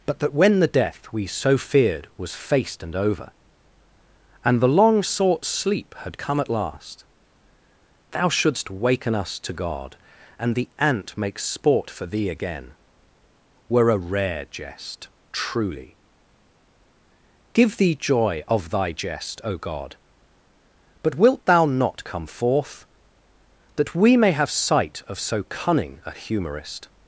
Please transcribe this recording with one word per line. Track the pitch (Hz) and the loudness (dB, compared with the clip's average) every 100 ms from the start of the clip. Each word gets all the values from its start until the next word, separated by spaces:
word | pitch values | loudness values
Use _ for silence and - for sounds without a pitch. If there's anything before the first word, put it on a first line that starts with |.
But | - 139 | -4 -2
that | 147 | -2
when | 143 202 196 | 4 6 6
the | 165 | 4
death | 139 92 - - | 4 0 -4 -8
we | 110 98 | -6 -6
so | - 135 135 | -2 2 2
feared | - 143 113 76 - - | 4 4 4 0 -10 -10
was | 90 | -10
faced | - - 143 - - | -10 0 0 0 -10
and | 85 | -6
over, | 87 104 92 - _ _ _ _ _ _ _ _ _ _ _ | -2 0 -2 -8 _ _ _ _ _ _ _ _ _ _ _
and | 120 120 | 0 4
the | 127 | 4
long | 156 226 220 | 6 6 4
sought | 185 - 190 175 | 0 0 2 0
sleep | - - 190 208 - - | -4 -4 -2 -4 -6 -14
had | 92 - | -14 -10
come | - 143 | -4 -2
at | 139 | 0
last, | 113 87 - - - _ _ _ _ _ _ _ _ _ _ _ | -2 -2 -8 -18 -20 _ _ _ _ _ _ _ _ _ _ _
Thou | 151 175 | -2 0
shouldst | - 160 127 - | 2 0 0 -10
waken | 95 120 131 120 | -2 0 0 0
us | 110 95 - | -2 -4 -8
to | - | -10
God | 87 87 71 67 - _ - - - | -6 -4 -6 -10 -16 _ -20 -20 -4
and | 120 | -2
the | 117 123 - | -2 -4 0
Ant | 151 117 - - | 0 0 -4 -6
make | 101 - | -6 -4
sport | - - 151 123 - | -8 0 2 2 0
for | - | -12
Thee | 90 107 101 | -6 -2 -4
again, | 80 92 76 64 - _ _ _ _ _ _ _ _ _ | -4 -6 -8 -12 -20 _ _ _ _ _ _ _ _ _
were | 120 117 | 2 4
a | 104 | 2
rare | 87 98 95 80 67 | 0 -2 -2 -4 -10
jest | - 73 - - - - _ _ | -12 -14 -14 -16 -16 -20 _ _
truly! | - - 120 101 69 64 _ _ _ _ _ _ _ _ _ _ _ _ _ _ _ _ | -10 -4 -2 -2 -6 -14 _ _ _ _ _ _ _ _ _ _ _ _ _ _ _ _
Give | - 233 - | 2 2 4
Thee | 190 | 2
joy | 147 - 127 110 82 - | 2 0 2 2 -2 0
of | 113 82 | -2 0
Thy | 101 90 | -2 -2
jest, | 85 95 76 - - | -4 -8 -8 -10 -10
O | 110 90 | -8 -6
God! | 92 76 67 - _ _ _ _ _ _ _ _ _ _ | -6 -8 -10 -16 _ _ _ _ _ _ _ _ _ _
but | 160 | -4
wilt | 143 233 269 | 4 4 4
Thou | - 175 | 4 4
not | 160 131 123 - | 6 2 0 -2
come | - 85 80 | -10 -8 -10
forth | - 120 139 143 - - _ _ _ _ _ _ _ _ - | -2 2 2 -2 -16 -20 _ _ _ _ _ _ _ _ -2
that | 147 | -2
we | 165 220 254 | 4 6 6
may | 208 | 4
have | 147 143 | 2 0
sight | - - 147 85 - - | -2 2 2 2 -8 -12
of | 98 | -10
so | - 110 | -4 -4
cunning | 95 - - 156 76 67 | -4 -4 2 2 0 -10
a | - | -14
humorist | - - 107 82 73 67 - - _ | -14 -6 -4 -4 -8 -12 -16 -18 _